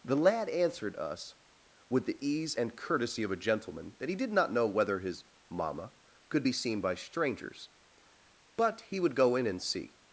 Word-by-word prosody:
The 135 - +1
lad 195 +9 +5
answered 165 - 0
us, - - -7 0.5
with 130 +1 +2
the - - -3
ease 150 +2 -1
and 115 0 -2
courtesy 120 -1 -1
of 105 - -2
a 95 - -1
gentleman, 110 +4 -2
that - - -6
he 180 - 0
did 250 +3 -2
not 190 -2 +4
know 120 -1 +4
whether 100 -1 +2
his 90 -2 -6 0.2
mamma - - -5 0.4
could 155 -2 +1
be 130 - +3
seen 120 -4 -1
by 95 -2 0
strangers, 90 - -4 0.9
but 225 -1 +2
he 195 -1 -4
would 170 - +2
go 125 -2 +6
in 125 -2 +1
and 90 -3 -2
see. - - -3
125 Hz, 190 wpm, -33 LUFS, 110-170 Hz, 0.9 s, go